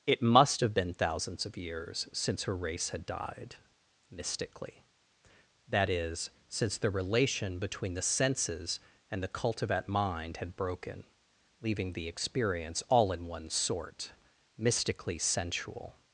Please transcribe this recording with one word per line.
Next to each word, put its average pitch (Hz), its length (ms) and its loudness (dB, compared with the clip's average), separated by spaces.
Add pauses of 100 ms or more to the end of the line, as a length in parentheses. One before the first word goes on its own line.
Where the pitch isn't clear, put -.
It 135 140 2
must 123 400 8
have 110 120 4
been 90 200 2
thousands 87 520 -2
of - 120 -8
years 82 540 -6
since - 320 -2
her 101 120 0
race 87 340 -2
had 85 160 -6
died, 110 500 -8 (540)
mystically: - 760 -8 (880)
that 98 220 4
is, 82 400 -2 (180)
since - 260 0
the - 140 2
relation 95 720 0
between 95 340 -4
the 90 80 -2
senses 87 760 0 (320)
and 98 100 -2
the 92 60 -2
cultivat 107 600 0
mind 87 500 0
had 90 200 -8
broken, 92 480 -6 (560)
leaving 101 320 -2
the 82 160 -6
experience 85 800 -2
all 113 240 6
in 87 140 -4
one 80 240 -8
sort, - 640 -4 (420)
mystically 110 600 0
sensual. - 800 -4 (160)